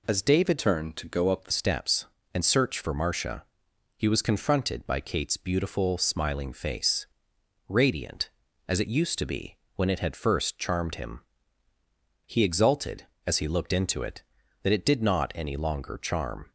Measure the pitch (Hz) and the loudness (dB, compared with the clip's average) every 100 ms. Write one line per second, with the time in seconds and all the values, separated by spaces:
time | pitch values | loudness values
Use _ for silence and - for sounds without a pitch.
0 | - 101 - 151 180 156 107 82 80 - | -2 0 4 4 4 2 2 2 -2 -8
1 | 82 87 90 92 - - - 78 - - | -4 2 2 2 -2 -2 0 0 -2 -4
2 | - _ _ 90 - 135 127 - - 73 | -4 _ _ -2 2 2 2 -2 -4 -2
3 | 85 - - 53 - _ _ _ _ _ | -2 -2 -6 -8 -12 _ _ _ _ _
4 | 107 110 - 104 - 147 - 64 - 67 | 2 2 2 0 2 2 0 -6 -2 -4
5 | - 87 73 - 90 92 95 - 92 90 | -2 -4 -2 -4 0 0 0 0 0 0
6 | - - 76 71 69 - 76 60 - - | -2 0 -2 -2 -6 -6 -6 -2 -2 -2
7 | - _ _ _ _ _ - 101 139 80 | -6 _ _ _ _ _ 0 4 4 2
8 | 57 - - _ _ _ - 90 101 123 | -8 -10 -10 _ _ _ -2 0 2 0
9 | 170 - 71 67 50 - _ - 92 92 | 0 -2 -4 -4 -8 -18 _ -2 0 2
10 | 82 - 113 90 - - - 87 82 - | -2 0 0 2 0 -6 -2 -2 -2 -6
11 | 58 57 _ _ _ _ _ _ _ _ | -10 -12 _ _ _ _ _ _ _ _
12 | _ _ _ 117 101 85 113 143 - 50 | _ _ _ 2 2 4 4 4 -4 -10
13 | - _ - - 76 87 - 92 92 - | -16 _ -4 -2 0 -2 0 -2 0 -2
14 | 55 - _ _ _ _ 98 104 - 135 | -6 -8 _ _ _ _ 0 2 2 2
15 | 110 90 69 82 76 69 78 73 65 - | 4 2 0 -4 -4 -2 -2 -2 -6 -10
16 | - 85 64 50 - | -4 -2 -2 -6 -12